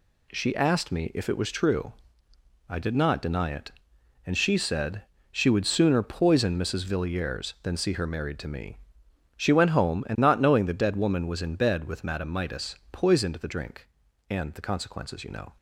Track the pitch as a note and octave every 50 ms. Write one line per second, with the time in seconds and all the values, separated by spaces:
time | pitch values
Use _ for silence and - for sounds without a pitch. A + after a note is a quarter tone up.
0 | _ _ _ _ _ _ - - - B2+ - - C#3 D3+ F3 E3+ - - F#2 E2
1 | D#2+ - - - - - - - G#2 - - - - D#3+ A2+ D2 - - - -
2 | - - _ _ _ _ - _ _ _ _ _ _ - F#2 E2+ - - A#2 C#3
3 | D#3 E3 A2 C#2+ - E2+ E2+ F2+ F2 D#2 C#2+ - - - - - _ _ _ _
4 | _ _ _ _ _ F#2 F2+ - - - G3+ F#3 - - - D#2 D2 D2+ G2 G#2
5 | - _ _ _ _ _ - - - C3+ A2+ G2+ G2 - - - E3 D#3+ C#3 A#2+
6 | G2+ - - - E3+ F3 E3 C3+ A2+ F#2 F2 F2 F2+ - - F#2 F2+ F#2 G2+ F2+
7 | F2+ F2 E2+ F2+ E2+ C#2 B1 - - - - _ - F#2+ F2 E2 - G#2 F#2 F2
8 | E2+ E2 D#2+ D#2+ D2 D2 D2 - - D2+ D2 C2 G#1+ G1+ - - - - _ -
9 | _ _ _ _ _ _ _ - - - D3 D#3+ E3+ E3+ D#3 C#3 F#2+ E2 E2 F#2+
10 | - - A2+ A2 C3 D3 C3+ - C3 D3 D3 A#2 G2 F2+ F2 F2+ A2 G#2 G2 G2
11 | G#2 G#2 F#2+ F2 E2+ E2+ E2+ E2 F2 E2 E2 F2+ B2 A#2+ F#2+ D#2+ D#2 D#2 D#2+ -
12 | - E2 D#2+ D#2 D#2+ D#2 F2 F#2 F#2 D2+ B1 C2+ - - - _ _ - - -
13 | - F#3 F#3 C#3 A2 F2 D#2+ E2 - E2+ - F2+ C2+ A#1 - - - _ _ _
14 | _ _ _ _ _ _ G2+ F#2+ D#2+ D2+ D2+ - - - G2+ E2+ - - - -
15 | - - - - - - - - - - _ _